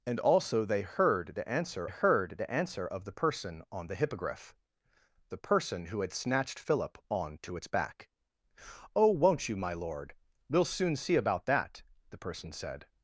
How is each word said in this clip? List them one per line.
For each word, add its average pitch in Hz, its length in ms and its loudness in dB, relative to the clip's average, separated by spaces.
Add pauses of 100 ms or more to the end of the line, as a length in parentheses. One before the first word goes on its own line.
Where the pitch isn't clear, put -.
And 123 140 -2
also 135 460 4
they 101 160 2
heard 98 540 2
the - 120 -4
answer 123 400 -2
heard 107 520 2
the - 120 -4
answer 127 360 -2
of 98 200 -6
the 101 60 -8
person 92 600 -4
on 87 160 -8
the 92 80 -6
Hippogriff 90 600 -4 (760)
the 98 60 -8
person 92 500 0
who 101 140 -4
had 92 120 -2
snatched 131 460 -2
Philip 117 400 0 (100)
on 78 300 -4
to 90 160 -10
its - 120 -10
back. - 420 -4 (880)
'Oh, 214 160 6
won't 165 360 4
you, 110 80 0
my 90 180 -2
Lord? 80 400 -6 (360)
We'll 165 140 4
soon 170 320 0
see 170 200 0
about 104 300 2
that,' - 380 0 (260)
the - 80 -14
person 85 340 -8
said. 73 360 -10 (160)